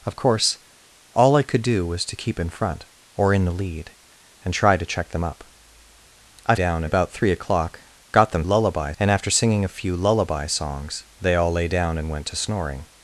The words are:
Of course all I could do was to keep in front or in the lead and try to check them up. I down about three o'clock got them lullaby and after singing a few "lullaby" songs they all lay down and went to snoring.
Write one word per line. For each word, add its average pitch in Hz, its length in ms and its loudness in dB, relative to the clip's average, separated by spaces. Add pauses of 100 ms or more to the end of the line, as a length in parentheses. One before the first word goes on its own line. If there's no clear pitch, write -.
Of 104 100 -6
course - 420 0 (560)
all 131 220 6
I 143 80 4
could 127 180 0
do 113 240 0
was 85 200 -4
to - 100 -10
keep - 240 -6
in 87 100 -2
front - 360 -6 (300)
or 98 180 4
in 95 120 4
the 87 60 0
lead 85 400 -8 (520)
and 90 100 -2
try 98 240 4
to 85 80 -4
check - 260 -6
them 82 120 -2
up. 78 200 -6 (1000)
I 117 100 2
down 85 300 0
about 87 280 0
three 104 200 0
o'clock 85 500 -2 (300)
got 110 200 4
them 82 140 -2
lullaby 90 560 0
and 101 120 2
after 98 200 0
singing 107 340 2
a 92 40 -2
few 90 280 -4
"lullaby" 87 500 0
songs 73 580 -8 (160)
they 90 140 2
all 85 180 2
lay 85 160 -2
down 85 300 0
and 78 100 -4
went 76 180 -6
to - 100 -10
snoring. 76 500 -6 (160)